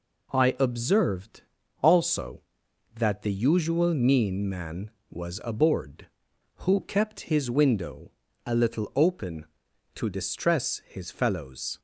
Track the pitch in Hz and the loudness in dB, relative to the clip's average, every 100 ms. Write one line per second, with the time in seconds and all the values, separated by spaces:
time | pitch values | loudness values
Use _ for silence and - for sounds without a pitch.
0 | _ _ _ 131 127 - 131 120 120 208 | _ _ _ 2 2 4 0 0 2 2
1 | 143 92 - - _ _ _ _ 147 180 | 2 -2 -6 -20 _ _ _ _ 4 4
2 | - - 62 65 _ _ _ _ _ - | 2 -4 -6 -12 _ _ _ _ _ 0
3 | 110 104 107 98 123 180 156 165 175 156 | 0 0 -2 0 2 2 0 0 0 2
4 | 123 135 104 95 101 92 82 85 104 _ | 4 4 2 0 -2 -4 -6 -6 -8 _
5 | _ 85 87 92 - 110 160 110 73 71 | _ -8 -8 -6 -8 0 2 2 -4 -16
6 | - _ _ _ _ _ - 196 - 202 | -20 _ _ _ _ _ 0 0 0 -2
7 | 214 - - 151 123 127 143 107 80 69 | -2 -6 -2 0 2 2 4 2 -2 -10
8 | - _ _ _ - 117 117 - 104 - | -16 _ _ _ -2 2 2 0 -4 2
9 | 170 180 92 80 - _ _ _ _ - | 2 0 -8 -8 -12 _ _ _ _ -6
10 | 110 95 - - 165 160 - - _ 95 | -4 -4 -8 -2 0 0 -2 -8 _ -12
11 | 87 - 120 92 69 65 - - | -12 -2 -2 -2 -6 -12 -12 -10